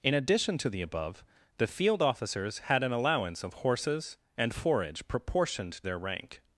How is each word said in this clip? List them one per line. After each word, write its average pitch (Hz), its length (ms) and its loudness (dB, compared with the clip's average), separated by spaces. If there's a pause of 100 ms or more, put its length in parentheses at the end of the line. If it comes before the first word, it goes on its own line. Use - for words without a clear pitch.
In 135 120 4
addition 170 440 2
to - 100 -2
the 98 120 -2
above, 80 420 -4 (340)
the 113 80 4
field 202 340 2
officers 104 580 0 (120)
had 131 120 6
an 127 100 0
allowance 120 520 0
of 90 100 -8
horses 147 600 -2 (220)
and 117 160 0
forage 95 540 0
proportioned - 760 -2
their 92 160 -2
rank. - 460 -8 (140)